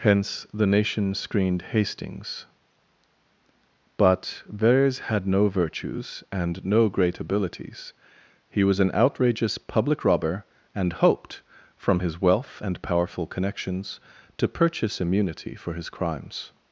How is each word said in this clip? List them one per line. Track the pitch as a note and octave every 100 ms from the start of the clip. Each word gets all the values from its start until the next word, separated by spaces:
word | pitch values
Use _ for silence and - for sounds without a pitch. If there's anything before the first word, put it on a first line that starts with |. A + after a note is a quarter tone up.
Hence | A2 G2+ G2+ - -
the | G#2+
nation | G2+ G2+ G#2 - G2
screened | G2 - G#2 F#2 F2+ -
Hastings. | A2+ G#2 - - - - - - _ _ _ _ _ _ _ _ _ _ _ _ _ _ -
But | G2 F#2 - - -
Verres | G#2 A2 C3 C#3 B2+ -
had | G#2+ F#2+
no | F#2+ G#2
virtues | F#2+ E2 - C2+ B1 - - -
and | F#2+ F2 F2
no | F#2 G#2+ A2
great | F#2+ F2+ -
abilities; | E2 G2+ F#2 - - - - _ _ _ _ _ _
he | G#2+
was | G2 F#2+
an | F#2+
outrageous | F#2+ C3 - B2+ A#2 A2 -
public | - A2+ B2+ D3
robber, | G#2 F2 D#2+ F#2+ _ _ _
and | G#2 F2+
hoped, | - F3+ - - - _ - _
from | _ - F2+
his | F2+ E2
wealth | F#2+ G#2 C3+ -
and | G2+ F2
powerful | - F2 F2 - E2
connections, | - F#2+ - - F#2 G2+ - - - _ -
to | A2+
purchase | - E3+ - G#2+ -
immunity | E2+ G2 F#2+ D#2 - -
for | -
his | E2 E2
crimes. | - E2+ D2+ - - - _ _